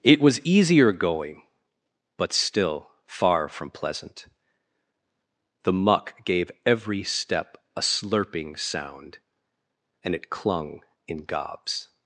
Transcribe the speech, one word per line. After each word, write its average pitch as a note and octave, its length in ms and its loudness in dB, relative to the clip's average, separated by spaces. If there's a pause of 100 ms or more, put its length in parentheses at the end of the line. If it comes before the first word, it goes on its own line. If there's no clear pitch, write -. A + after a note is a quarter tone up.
It D3 160 8
was C#3+ 260 4
easier E3 480 6
going, D#2+ 500 -4 (720)
but F2+ 160 -4
still - 580 -2 (140)
far E2+ 440 0
from C#2+ 200 -12
pleasant. - 580 -10 (1400)
The F#2 100 2
muck F#2+ 500 0
gave F2 300 -2 (120)
every G#2+ 380 0
step - 540 -6 (180)
a - 60 -8
slurping F2 760 -4
sound, C#2+ 640 -10 (840)
and F2+ 100 -2
it - 160 -12
clung D#2 520 -4 (260)
in D#2 180 -10
gobs. - 640 -8 (160)